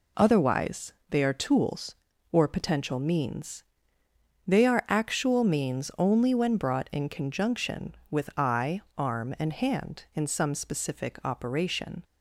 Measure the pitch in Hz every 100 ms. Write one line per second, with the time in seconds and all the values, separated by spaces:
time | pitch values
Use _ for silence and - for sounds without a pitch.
0 | _ - 214 226 131 98 - - - _
1 | _ 147 139 135 - 277 131 - - -
2 | _ _ _ 170 151 180 - 147 135 127
3 | 147 175 127 - - - _ _ _ _
4 | _ _ _ _ - 190 247 240 - 208
5 | 226 - 254 247 226 151 131 127 139 -
6 | 185 220 254 247 233 220 131 131 - 147
7 | 143 - 139 - 214 240 - - - -
8 | - 147 - - 135 120 131 190 _ -
9 | 135 113 117 131 160 151 262 233 - -
10 | - - 147 - 151 143 - 151 - -
11 | 123 - 135 127 123 139 180 - - 170
12 | - _